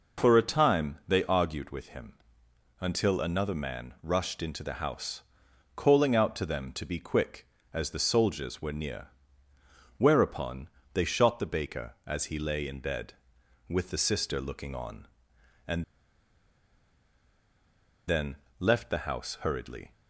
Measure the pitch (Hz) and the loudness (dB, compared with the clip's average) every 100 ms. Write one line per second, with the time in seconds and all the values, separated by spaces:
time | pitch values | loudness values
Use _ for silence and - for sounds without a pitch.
0 | _ - 123 117 110 156 151 87 76 76 | _ 2 8 8 6 4 4 4 0 -8
1 | - 95 - 92 85 76 65 67 - 65 | 2 2 4 2 2 -2 -8 -10 -10 -16
2 | 60 _ _ _ _ _ _ _ 92 87 | -16 _ _ _ _ _ _ _ -4 2
3 | 104 92 85 90 101 85 69 62 62 - | 2 2 0 0 -2 -2 -4 -6 -12 -14
4 | 78 90 - - 80 73 73 - 78 60 | 0 0 0 -6 -6 -6 -8 -6 -6 -6
5 | - - _ _ _ _ _ - 143 143 | -10 -12 _ _ _ _ _ 0 4 6
6 | 143 113 107 - 85 73 65 - 73 85 | 6 4 2 -2 -4 -4 -6 -10 -6 -6
7 | - 117 - - _ _ _ 82 - 92 | 0 0 0 -8 _ _ _ -6 -4 -2
8 | - 117 110 78 65 - 78 73 76 53 | 0 2 2 0 -8 -6 -6 -4 -6 -8
9 | - _ _ _ _ _ _ - - _ | -14 _ _ _ _ _ _ -20 -20 _
10 | 127 151 98 - 64 65 73 _ _ - | 6 6 4 0 -6 -8 -14 _ _ -2
11 | 85 - 120 - 85 82 73 - 58 - | -2 4 4 4 -4 -2 -4 -8 -10 -14
12 | - 76 - 78 76 76 71 67 71 65 | -8 -6 -4 -4 -2 -2 -4 -6 -6 -6
13 | 57 _ _ _ _ _ - 87 87 90 | -8 _ _ _ _ _ -2 -2 -2 -4
14 | - 101 - 69 67 69 71 64 58 53 | 0 -2 -2 -4 -4 -8 -8 -8 -10 -12
15 | - _ _ _ _ _ - 85 82 _ | -20 _ _ _ _ _ -4 -4 -4 _
16 | _ _ _ _ _ _ _ _ _ _ | _ _ _ _ _ _ _ _ _ _
17 | _ _ _ _ _ _ _ _ _ _ | _ _ _ _ _ _ _ _ _ _
18 | - 80 71 69 _ _ 92 117 - 82 | -2 0 0 -8 _ _ 2 2 0 -6
19 | 73 64 - - 82 65 62 60 50 _ | -4 -6 -8 -6 -4 -4 -8 -14 -16 _